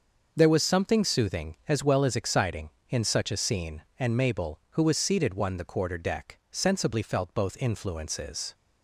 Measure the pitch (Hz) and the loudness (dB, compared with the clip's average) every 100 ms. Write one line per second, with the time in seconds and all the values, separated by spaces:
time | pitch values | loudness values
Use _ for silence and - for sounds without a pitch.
0 | _ _ _ - 160 160 - 190 196 226 | _ _ _ 4 6 6 4 2 4 2
1 | 196 - 104 87 78 - - 143 139 139 | 2 0 0 -2 -6 -12 -2 0 4 4
2 | 139 113 - 123 92 80 78 _ _ 127 | 4 0 0 0 0 -4 -10 _ _ -2
3 | 107 113 - 101 - 98 82 78 _ _ | 0 0 0 -4 -2 -2 -4 -10 _ _
4 | 127 117 131 101 82 76 _ - 160 143 | 0 2 0 0 -6 -8 _ 0 2 2
5 | - 196 131 95 95 92 87 110 90 87 | 2 2 0 0 -2 -2 -4 -2 -2 -2
6 | 90 80 - - _ - 180 196 151 117 | -4 -4 -8 -20 _ -2 0 0 0 -2
7 | - 101 90 - 98 - 127 101 101 80 | -2 -4 -2 -2 -2 -2 -4 -2 -4 -6
8 | 78 - 73 - - - _ _ | -6 -8 -8 -8 -10 -12 _ _